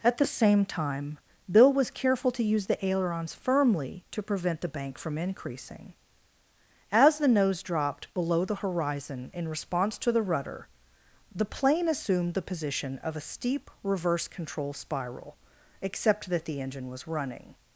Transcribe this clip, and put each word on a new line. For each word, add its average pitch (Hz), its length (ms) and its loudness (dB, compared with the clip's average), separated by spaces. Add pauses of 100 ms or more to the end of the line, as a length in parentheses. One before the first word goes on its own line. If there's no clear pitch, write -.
At 240 140 4
the 285 80 4
same 208 400 4
time 143 540 -4 (300)
Bill 233 220 8
was 262 200 0
careful 262 400 0
to 240 120 -2
use 214 220 2
the - 180 -2
ailerons 180 520 -2
firmly 214 760 2
to 208 120 -6
prevent 175 380 -2
the 180 60 -4
bank 139 300 -6
from 151 200 -4
increasing. 165 760 -8 (1000)
As 277 280 6
the 302 80 2
nose 196 340 4
dropped 151 520 -2
below 170 320 2
the 196 180 -4
horizon 143 680 -4
in 170 140 -4
response 180 520 -2
to 240 120 0
the 226 120 2
rudder, 160 440 -2 (680)
the 196 120 -2
plane 320 420 2
assumed 180 460 0
the 185 80 0
position 147 600 -4
of 156 120 -4
a 151 60 -6
steep - 480 -4 (140)
reverse 175 440 0
control 147 460 -6
spiral, 135 640 -6 (440)
except 202 480 0
that 175 160 0
the 143 160 -4
engine 131 280 -6
was 127 160 -10
running. 143 500 -6 (200)